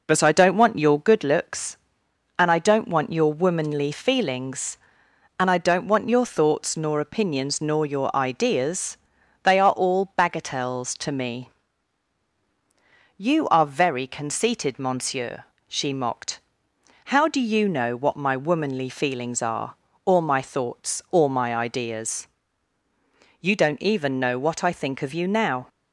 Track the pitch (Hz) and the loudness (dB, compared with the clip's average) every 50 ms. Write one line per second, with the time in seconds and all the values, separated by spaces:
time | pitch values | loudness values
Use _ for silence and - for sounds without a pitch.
0 | _ - 156 - 160 151 156 - 180 190 185 208 233 220 - - 151 151 147 147 | _ 0 2 4 4 4 6 6 6 6 6 4 4 4 4 2 2 2 2 4
1 | _ - 220 214 - 139 147 175 - _ - - - - - _ _ _ _ _ | _ 2 2 4 4 0 0 0 0 _ -10 -10 -10 -10 -12 _ _ _ _ _
2 | _ _ _ _ _ _ _ - 175 170 170 165 - 214 214 220 - - 165 156 | _ _ _ _ _ _ _ 2 4 4 4 4 4 4 4 4 2 0 0 0
3 | 147 - 165 160 156 151 151 151 185 185 170 165 156 151 147 143 143 143 147 - | 0 0 0 2 2 2 2 2 0 2 2 0 -2 -2 -2 -2 -2 -4 -4 -2
4 | - - 262 262 208 143 127 127 131 131 131 - - - - _ _ _ _ _ | -2 0 0 0 0 -2 -4 -6 -8 -8 -8 -8 -8 -10 -10 _ _ _ _ _
5 | _ _ _ _ _ _ _ - 185 185 180 175 - 175 175 185 - 180 214 214 | _ _ _ _ _ _ _ 0 2 2 2 2 4 2 2 2 2 0 0 0
6 | - - 233 247 247 - - - 156 151 151 - - - - 165 156 151 151 147 | 2 2 2 2 2 0 0 2 2 2 2 0 -2 -6 -4 -4 -2 -2 -2 -2
7 | 147 _ - - 214 180 147 135 135 143 143 - 156 151 151 156 156 143 143 139 | -4 _ -4 -2 -2 -2 -2 -2 -4 -4 -4 -4 -2 -2 0 -2 -2 -2 -2 -4
8 | 135 - - 139 131 131 123 _ 233 254 185 127 127 151 185 - - - - _ | -2 -2 -2 -2 -2 -2 -2 _ -2 0 0 0 -2 -2 -4 -6 -8 -8 -10 _
9 | _ _ _ _ _ _ _ _ _ 190 190 190 196 196 - - 185 180 185 190 | _ _ _ _ _ _ _ _ _ 2 4 6 4 4 4 4 2 2 2 0
10 | 196 185 _ - 175 175 - 165 - - - 131 127 127 127 127 123 - - - | -2 -2 _ 0 0 0 0 -6 -8 -6 -6 -4 -4 -4 -4 -6 -6 -8 -8 -6
11 | - 156 143 131 127 123 117 123 127 _ _ _ _ _ _ _ _ _ _ _ | -6 -6 -4 -4 -4 -6 -6 -10 -12 _ _ _ _ _ _ _ _ _ _ _
12 | _ _ _ _ _ _ _ _ _ _ _ _ _ _ _ _ _ _ _ _ | _ _ _ _ _ _ _ _ _ _ _ _ _ _ _ _ _ _ _ _
13 | _ _ _ _ 190 240 294 320 294 - - 165 156 143 139 139 180 175 139 123 | _ _ _ _ 0 0 2 2 2 4 4 4 4 2 2 2 2 2 2 -2
14 | 131 131 - - 143 147 - - - 233 240 - - 139 127 - 135 131 127 127 | -6 -8 -8 -8 -6 -6 -2 0 0 0 -2 -2 -4 -6 -6 -4 -6 -4 -4 -4
15 | - - - 135 120 117 - - - _ _ _ _ _ - - - 147 135 135 | -6 -6 -4 -6 -6 -8 -10 -14 -16 _ _ _ _ _ -8 -4 -4 -4 -4 -2
16 | 127 117 - _ - - - - _ _ _ _ _ _ _ _ _ _ _ _ | -4 -4 -6 _ -10 -12 -12 -12 _ _ _ _ _ _ _ _ _ _ _ _
17 | _ - 240 277 311 320 - 277 247 214 220 214 208 202 170 135 120 120 123 120 | _ 0 2 2 2 2 0 -2 -2 0 2 2 2 2 0 0 -2 -2 -2 0
18 | 135 143 - - 143 135 131 131 139 160 175 165 151 139 131 131 131 131 - - | -2 -2 -2 0 -2 -2 -2 -2 0 0 0 0 0 -4 -4 -6 -6 -8 -4 -4
19 | 156 139 131 123 123 120 120 - 123 113 113 110 110 117 - _ _ _ _ _ | -4 -4 -2 -4 -6 -6 -4 -4 -2 -2 -2 -4 -6 -8 -12 _ _ _ _ _
20 | _ 196 185 180 160 156 139 135 131 - - 143 123 120 - _ - - - - | _ 2 2 4 4 2 0 0 0 -4 -6 -6 -4 -4 -8 _ -8 -6 -6 -6
21 | _ _ - 175 151 139 135 127 123 120 120 117 117 120 - 131 120 113 113 110 | _ _ 4 4 4 4 2 0 -2 0 -2 -2 -2 -2 -4 -4 -4 -4 -6 -6
22 | 113 - - - - _ _ _ _ _ _ _ _ _ _ _ _ _ _ _ | -6 -6 -8 -8 -10 _ _ _ _ _ _ _ _ _ _ _ _ _ _ _
23 | _ _ _ _ _ _ _ _ - 170 214 - 165 151 151 - - 190 220 190 | _ _ _ _ _ _ _ _ -2 -2 2 4 2 2 2 0 0 0 0 0
24 | 147 139 135 131 131 123 123 127 135 160 165 - - 180 180 - - 135 135 - | 0 -2 -2 0 0 0 0 0 -2 -2 -2 0 -2 -2 -2 -2 -6 -6 -4 -6
25 | 151 131 143 170 175 185 202 220 220 170 131 127 127 - _ _ _ _ | -6 -6 -4 -4 -2 0 0 0 0 0 -2 -4 -6 -12 _ _ _ _